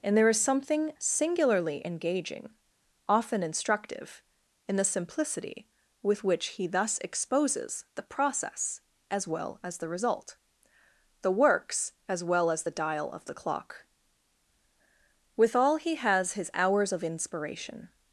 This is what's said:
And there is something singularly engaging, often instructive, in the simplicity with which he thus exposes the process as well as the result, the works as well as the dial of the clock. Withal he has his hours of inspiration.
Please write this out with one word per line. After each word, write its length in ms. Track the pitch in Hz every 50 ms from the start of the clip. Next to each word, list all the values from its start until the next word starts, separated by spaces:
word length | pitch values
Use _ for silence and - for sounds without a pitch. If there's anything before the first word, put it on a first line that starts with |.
| -
And 140 | 202 208
there 120 | 220 220 226
is 120 | 220 220
something 520 | - 277 269 269 269 - 311 302 311 311 - _
singularly 800 | - - - - 302 330 349 349 311 254 214 185 170 156 147 143 -
engaging, 640 | 175 170 160 - 165 180 185 165 - - - - - _ _ _ _ _ _ _ _ _ _ _
often 360 | - 202 226 226 - 240 202 175
instructive, 800 | 160 156 - - - 214 208 - - - - - - - - _ _ _ _ _ _ _ _ _
in 80 | - 196
the 80 | 190 190
simplicity 840 | - - 190 175 170 - - 302 - - - - - - - - _ _ _ _ _ _ _
with 220 | - 202 208 - -
which 240 | 190 180 160 -
he 200 | - - - 185
thus 300 | 165 185 185 208 220 - -
exposes 840 | - - - - - _ 254 277 302 262 - - - - - - - _ _
the 60 | -
process 760 | - _ - - 277 285 262 - - - - - - - - - _ _ _ _ _ _
as 180 | 196 202 196
well 320 | 170 156 - - - - - -
as 140 | 180 175
the 100 | - 170
result, 500 | 160 170 180 220 240 - - - - - _ _ _ _ _ _ _ _ _ _ _ _ _ _ _ _ _
the 100 | - 190
works 600 | 185 202 285 285 196 - - - - - - - _ _ _
as 160 | - 190 170 175
well 260 | 170 175 175 170 165
as 140 | 160 160
the 100 | - 170
dial 400 | 156 - 156 156 156 151 151 -
of 140 | - - -
the 80 | - -
clock. 520 | - - 165 151 147 - _ - - - _ _ _ _ _ _ _ _ _ _ _ _ _ _ _ _ _ _ _ _ _ _ _ _ _ _ _ _ _ _
Withal 420 | - 226 220 - 247 262 285 311
he 180 | 302 - 339 320
has 380 | 277 240 220 190 185 185 185 -
his 180 | 208 170 - -
hours 380 | 175 185 190 196 202 202 190
of 120 | 196 165 -
inspiration. 840 | 160 165 160 - - - 160 151 151 - - - - - - - - _ _ _ _